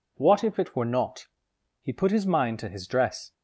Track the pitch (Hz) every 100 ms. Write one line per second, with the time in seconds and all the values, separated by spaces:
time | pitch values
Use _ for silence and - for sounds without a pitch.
0 | _ - 143 202 220 - 180 135 117 123
1 | 120 - - _ _ _ _ _ 135 127
2 | 190 214 190 165 120 113 104 98 90 127
3 | 113 - - _